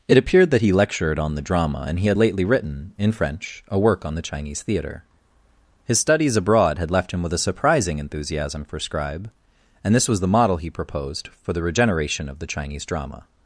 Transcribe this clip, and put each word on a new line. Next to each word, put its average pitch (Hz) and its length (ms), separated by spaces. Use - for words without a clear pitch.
It 120 100
appeared 180 340
that 117 100
he 104 120
lectured 90 460
on 76 160
the 76 60
drama 73 460
and 82 120
he 104 100
had 101 120
lately 98 280
written, 82 520
in 104 160
French, - 560
a 98 100
work 101 260
on 78 100
the 90 80
Chinese 73 400
theatre. 76 420
His 120 140
studies 156 380
abroad 95 420
had 82 120
left 90 220
him 90 100
with 82 100
a 87 60
surprising 98 600
enthusiasm 73 680
for 76 140
Scribe, 78 520
and 101 100
this 127 140
was 104 120
the 92 80
model 104 280
he 80 140
proposed 73 580
for 95 120
the 85 100
regeneration 82 680
of 69 120
the 80 60
Chinese 71 380
drama. 69 420